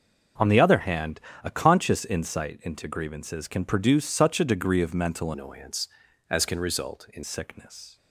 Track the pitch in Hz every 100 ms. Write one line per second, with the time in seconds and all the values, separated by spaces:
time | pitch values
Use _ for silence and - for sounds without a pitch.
0 | _ _ _ - 104 107 180 147 - 82
1 | 78 80 - - - - 156 180 - 95
2 | - 87 80 85 76 76 87 76 78 82
3 | 80 76 - 82 - 95 90 104 110 147
4 | - - 156 - 143 98 92 92 82 87
5 | 85 82 82 71 67 65 67 - - _
6 | _ _ _ 85 - 87 87 - 67 -
7 | - - 73 - - - - - - _
8 | _